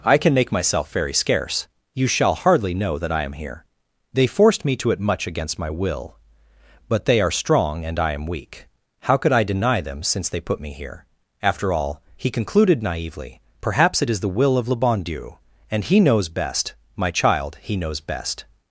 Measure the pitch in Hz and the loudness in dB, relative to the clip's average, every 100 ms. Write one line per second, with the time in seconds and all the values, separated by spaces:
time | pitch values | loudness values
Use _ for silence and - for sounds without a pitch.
0 | 110 143 165 131 123 98 - 87 73 92 | 6 4 6 4 2 0 0 -2 -2 -4
1 | 73 - - 107 64 - - _ _ 131 | -2 -2 0 -2 -2 -8 -8 _ _ -4
2 | 131 - 113 85 185 165 98 90 101 73 | -2 2 0 2 4 4 2 -2 -2 -2
3 | 82 80 71 71 73 - _ _ _ _ | -2 -2 -4 -8 -12 -12 _ _ _ _
4 | _ 123 131 - 214 - 147 127 120 92 | _ 0 0 6 4 4 -2 -2 0 0
5 | 104 95 - 80 80 - 78 82 95 69 | 0 -2 -4 -6 -6 -6 -6 -4 -4 -4
6 | 60 _ _ _ _ _ _ - _ 110 | -8 _ _ _ _ _ _ -20 _ -2
7 | - 117 90 - - 151 78 80 80 82 | 2 2 2 0 2 2 2 -2 -4 -2
8 | 80 73 78 82 - - - _ _ _ | -2 -2 -6 -8 -10 -20 -20 _ _ _
9 | - 131 156 123 101 95 117 113 71 69 | 0 2 4 2 2 0 0 0 -4 -6
10 | 85 98 - 87 - 98 76 69 69 - | -4 -4 -4 -6 -4 -4 -6 -12 -14 -14
11 | _ _ _ _ 101 - 98 82 71 71 | _ _ _ _ -2 0 0 0 -2 -6
12 | _ - 131 120 107 202 208 139 107 82 | _ -6 -4 -2 2 4 4 4 0 -4
13 | 82 76 62 - _ _ - 101 175 - | -6 -10 -14 -16 _ _ -4 2 2 2
14 | 123 107 101 92 139 127 117 120 123 107 | -2 0 -2 2 2 2 0 0 0 0
15 | 82 76 58 - _ _ _ 107 98 202 | -4 -8 -10 -16 _ _ _ -6 2 4
16 | 170 110 82 82 73 - - - _ - | 6 4 2 -4 -4 -4 -8 -12 _ -4
17 | 90 - 123 80 71 - - 101 82 76 | -2 2 2 0 -4 -10 -6 -4 -4 -6
18 | - 67 - - - _ _ | -6 -8 -6 -10 -14 _ _